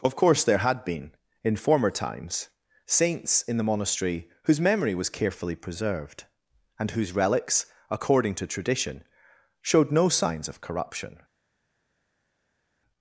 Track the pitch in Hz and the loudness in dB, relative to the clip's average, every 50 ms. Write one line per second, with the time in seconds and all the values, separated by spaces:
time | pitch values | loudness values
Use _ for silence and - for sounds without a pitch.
0 | - 131 - - 190 175 151 - - 120 104 95 - 127 131 120 - 90 85 76 | 0 -2 2 4 6 6 6 4 4 2 2 2 2 0 0 -2 -4 -6 -6 -6
1 | 67 71 _ _ _ _ _ _ - 113 107 104 - 151 156 143 117 98 - - | -8 -14 _ _ _ _ _ _ -2 -2 -2 0 2 2 4 4 4 0 0 -2
2 | - 62 55 64 67 87 - - - - _ _ _ _ _ _ _ - - - | -6 -6 -6 -8 -8 -8 -8 -8 -8 -10 _ _ _ _ _ _ _ 0 2 2
3 | 165 170 170 139 - - - - - - 117 117 110 110 107 104 101 - - - | 2 2 0 -4 -2 0 0 0 0 0 -2 0 0 0 0 0 0 -2 -2 -2
4 | 95 90 87 85 82 _ _ _ _ - 156 147 170 185 214 208 160 113 92 90 | -2 -2 -2 -4 -8 _ _ _ _ 2 2 4 4 2 2 2 0 -2 0 -2
5 | 90 - - - 107 98 90 - - 87 85 - - 92 85 82 110 107 98 80 | -2 -4 -2 -2 -2 -2 -2 -4 -6 -6 -6 -6 -8 -10 -6 -4 -2 -2 -2 -4
6 | 73 73 - - - _ _ _ _ _ _ _ _ _ _ - 110 104 98 113 | -6 -10 -14 -20 -20 _ _ _ _ _ _ _ _ _ _ -6 -6 -4 -2 -4
7 | 107 87 90 98 95 98 120 127 - - - - - - - _ _ _ 110 - | -4 -2 0 0 2 2 2 0 0 0 -2 -2 -2 -4 -20 _ _ _ -6 -6
8 | - - 139 131 120 104 92 - 98 87 - 101 90 - 127 - - - 67 69 | 2 2 4 4 4 0 -2 -4 -6 -6 -6 -4 -2 -2 -2 -2 -2 -6 -8 -12
9 | - _ _ _ _ _ _ _ _ _ _ _ _ - - 160 151 - 147 156 | -16 _ _ _ _ _ _ _ _ _ _ _ _ 4 4 4 4 4 2 2
10 | 180 180 - - - 82 82 76 73 - - - - - 85 85 73 - - - | 2 2 2 2 0 -2 -2 -4 -8 -10 -12 -12 -10 -6 -4 -4 -6 -6 -8 -12
11 | - - - - _ _ _ _ _ _ _ _ _ _ _ _ _ _ _ _ | -12 -12 -14 -20 _ _ _ _ _ _ _ _ _ _ _ _ _ _ _ _
12 | _ _ _ _ _ _ _ _ _ _ _ _ _ _ _ _ _ _ _ _ | _ _ _ _ _ _ _ _ _ _ _ _ _ _ _ _ _ _ _ _